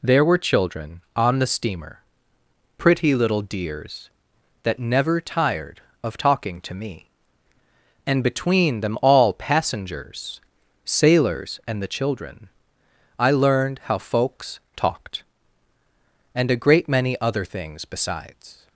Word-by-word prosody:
There 130 +4 +6
were 175 +2 +4
children 85 - -1
on 120 +3 +3
the 130 - +2
steamer, 90 -11 -4 0.8
pretty 170 -4 +4
little 110 -5 +1
dears, 90 -7 -9 0.5
that 115 +2 -1
never 135 +8 +1
tired 165 -2 -3 0.2
of 115 -1 -6
talking 130 -11 0
to 90 - -10
me, 95 -3 -11 1.0
and 135 -2 +1
between 150 - +1
them 110 0 -3
all, 135 -5 +7
passengers, 105 - -4 0.4
sailors, 155 -4 +3
and 105 -3 -5
the - - -4
children, 135 +3 -5 0.7
I 125 +1 +4
learned 135 -1 +2
how - - -2
Folks 120 +3 -3 0.2
talked, - - -4 1.1
and 125 +1 -1
a 125 - +4
great 150 +6 +4
many 130 -2 +1
other 110 -4 -1
things 80 -5 -10
besides. - - -7
125 Hz, 120 wpm, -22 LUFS, 105-140 Hz, 1.1 s, all